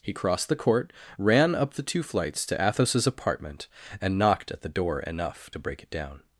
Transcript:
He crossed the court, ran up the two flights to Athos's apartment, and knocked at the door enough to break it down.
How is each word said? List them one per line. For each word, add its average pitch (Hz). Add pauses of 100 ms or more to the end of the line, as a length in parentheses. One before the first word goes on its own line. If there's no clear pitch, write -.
He 101
crossed -
the 156
court, 120 (260)
ran 123
up 139
the 139
two 170
flights 80
to 95
Athos's 123
apartment, 76 (340)
and 95
knocked 101
at -
the -
door 80
enough 82
to -
break -
it -
down. 71 (200)